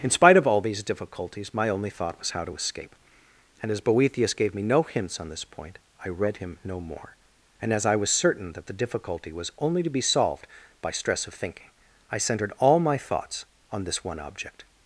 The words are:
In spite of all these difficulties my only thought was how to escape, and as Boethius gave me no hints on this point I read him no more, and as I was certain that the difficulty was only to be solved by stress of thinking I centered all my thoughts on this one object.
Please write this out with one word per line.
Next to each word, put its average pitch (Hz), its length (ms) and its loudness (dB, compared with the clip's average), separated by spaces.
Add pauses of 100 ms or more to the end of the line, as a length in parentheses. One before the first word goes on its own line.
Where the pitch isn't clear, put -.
In 131 60 0
spite 180 280 10
of 156 100 6
all 107 140 4
these 104 200 -4
difficulties 98 720 -8
my 110 160 0
only 101 220 -2
thought 85 260 -6
was - 140 -8
how 85 160 -6
to 82 100 -10
escape, - 400 -8 (680)
and 110 80 -4
as 104 120 -2
Boethius 123 500 4
gave 104 240 0
me 101 80 -4
no 131 200 4
hints - 360 -4
on 82 100 -10
this 78 140 -10
point - 360 -14 (260)
I 95 40 -6
read 101 280 -2
him 87 260 -10
no 92 160 -8
more, 80 380 -12 (440)
and 110 120 0
as 107 120 0
I 107 120 4
was 101 140 0
certain 95 420 0
that - 140 -14
the 101 180 -4
difficulty 87 480 -6
was 85 260 -8
only 170 240 0
to 165 80 -2
be 135 100 -2
solved 104 460 0 (340)
by 82 120 -4
stress - 340 -4
of 104 80 -16
thinking - 380 -10 (400)
I 110 80 -4
centered 110 400 -2
all 143 200 6
my 151 200 2
thoughts - 480 -6 (240)
on 101 140 -4
this - 200 -6
one 82 140 -6
object. - 480 -14 (180)